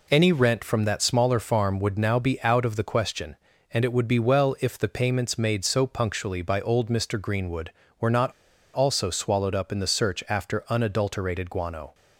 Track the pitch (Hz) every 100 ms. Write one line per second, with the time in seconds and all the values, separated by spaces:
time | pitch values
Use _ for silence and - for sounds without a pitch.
0 | _ 143 180 156 123 113 - 110 104 101
1 | - 123 123 120 - 113 98 98 101 98
2 | 110 120 127 127 117 123 123 107 101 120
3 | 101 - 76 - _ _ _ 117 123 123
4 | 117 123 113 139 139 131 123 - - -
5 | 127 127 120 - 110 107 - 131 131 -
6 | 113 - 104 90 87 98 - 120 117 117
7 | - 110 95 98 92 85 82 _ _ _
8 | 113 120 131 - _ _ _ 127 139 -
9 | 95 - - 101 98 95 95 101 95 -
10 | 107 90 - 104 - 107 - 117 113 104
11 | 101 - 92 90 87 92 85 80 73 _
12 | _